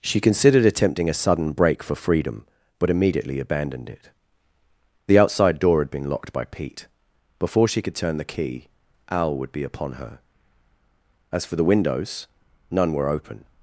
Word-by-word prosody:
She 105 - 0
considered 115 +4 +6
attempting 95 -5 +2
a 80 - 0
sudden 85 -2 +1
break - - +2
for - - -4
freedom, 80 -3 -2 0.3
but 90 - +1
immediately 90 -7 0
abandoned 70 -2 -5
it. - - -17 1.0
The 100 +1 +8
outside 95 -5 +4
door 85 -4 +4
had 75 -2 -3
been 70 -1 -7
locked 75 - -7
by - - -4
Pete. - - -12 0.5
Before 115 +1 +2
she 110 0 -2
could - - -7
turn 80 -3 -3
the 75 - -6
key, 60 -1 -7 0.4
Al 85 -5 -1
would 65 0 -8
be 75 -1 -5
upon 70 0 -8
her. 65 +1 -14 1.1
As - - -2
for 85 - -8
the 85 +1 +1
windows, 100 0 0 0.4
none 90 -3 +1
were 70 -1 -2
open. 75 +1 -6
85 Hz, 165 wpm, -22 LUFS, 75-95 Hz, 1.1 s, The